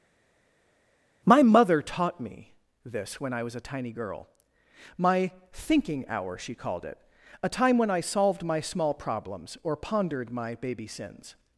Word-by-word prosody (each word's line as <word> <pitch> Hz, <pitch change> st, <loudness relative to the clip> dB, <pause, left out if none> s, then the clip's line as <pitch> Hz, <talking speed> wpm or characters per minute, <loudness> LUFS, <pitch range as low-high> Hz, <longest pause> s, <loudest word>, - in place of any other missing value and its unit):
My 295 Hz, -, +10 dB
mother 220 Hz, -, +8 dB
taught 175 Hz, +1 st, -3 dB
me 110 Hz, -6 st, -13 dB, 0.3 s
this -, -, -8 dB
when 135 Hz, -3 st, -5 dB
I 120 Hz, -1 st, -4 dB
was 120 Hz, +1 st, -9 dB
a -, -, -7 dB
tiny 125 Hz, 0 st, -8 dB
girl. 115 Hz, -3 st, -9 dB, 0.7 s
My 185 Hz, 0 st, +3 dB, 0.2 s
"thinking 195 Hz, -, 0 dB
hour," 90 Hz, 0 st, -6 dB
she -, -, -9 dB
called -, -, -7 dB
it, -, -, -12 dB, 0.4 s
a 185 Hz, -, 0 dB
time 250 Hz, +4 st, +4 dB
when 225 Hz, -3 st, +3 dB
I 180 Hz, -3 st, +1 dB
solved 195 Hz, +1 st, +1 dB
my 160 Hz, -1 st, -1 dB
small 155 Hz, -1 st, -1 dB
problems 145 Hz, -, -8 dB
or 155 Hz, -3 st, -3 dB
pondered 150 Hz, -, -3 dB
my 120 Hz, -1 st, -6 dB
baby 120 Hz, -2 st, -8 dB
sins. -, -, -13 dB
155 Hz, 155 wpm, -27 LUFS, 120-190 Hz, 0.7 s, My